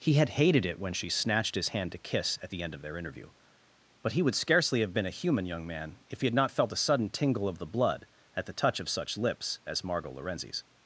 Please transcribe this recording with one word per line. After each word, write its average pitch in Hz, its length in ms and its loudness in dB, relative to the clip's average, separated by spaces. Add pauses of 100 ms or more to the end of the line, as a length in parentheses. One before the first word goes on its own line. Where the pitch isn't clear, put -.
He 156 120 4
had 143 160 6
hated 147 360 6
it 82 140 -2
when 92 140 -4
she - 160 -6
snatched 110 440 0
his 90 160 -2
hand 92 220 -2
to 95 80 -10
kiss - 420 -2
at 92 120 -10
the 85 120 -6
end 82 100 -6
of 73 80 -12
their 76 160 -8
interview; 80 340 -10 (680)
but 113 120 0
he 170 100 2
would 131 140 4
scarcely 156 420 4
have 101 140 2
been 101 140 0
a 90 120 -6
human 131 260 2
young 85 220 -6
man 78 320 -8 (100)
if - 120 -8
he 131 60 2
had 117 80 0
not 135 180 2
felt 120 180 2
a - 60 -6
sudden 123 320 2
tingle 110 400 0
of 87 100 -4
the 82 80 -8
blood 104 400 0 (280)
at 92 100 -4
the 92 80 -10
touch - 260 2
of 87 120 -6
such - 260 -4
lips - 480 -2
as - 180 -6
Margot 85 300 -2
Lorenzi's. 80 520 -8 (200)